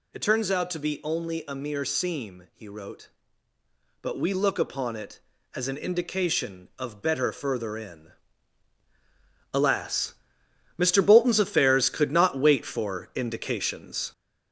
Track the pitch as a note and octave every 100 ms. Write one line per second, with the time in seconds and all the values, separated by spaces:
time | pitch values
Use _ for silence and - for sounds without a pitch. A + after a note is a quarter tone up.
0 | _ B2 - A3 F#3 F#3 F3+ D#3 D3+ C#3+
1 | D3+ E3 E3 E3 D#3+ C3+ D3 C#3+ C3+ -
2 | F3+ D#3+ G#2+ F2+ F2 _ G#2 G#2 G2+ A2+
3 | - _ _ _ _ _ _ _ _ _
4 | B2+ B2+ E3+ F#3+ G3+ G3 D#3 C#3 B2 A2
5 | G#2 - _ _ _ - B2+ C#3 E3+ F3
6 | F3 F#3+ F3+ - A2+ F#2 F2+ - B2+ G#2
7 | D#3 C#3+ B2 - C#3 C3 A2 A2 G#2 D#2+
8 | D#2 _ _ _ _ _ _ _ _ _
9 | _ _ _ _ _ C#3 C#3+ A2+ D#2+ -
10 | - - _ _ _ _ _ - F3 G#3
11 | E3+ A3 A#3+ G3+ F#3+ D#3 C3+ C3 - -
12 | C#3 E3 F3+ C#3 D3 C3+ - A#2+ G#2 F#2+
13 | F#2+ - A#2+ A2 - A#2 - F2 F2 -
14 | - _ _ _ _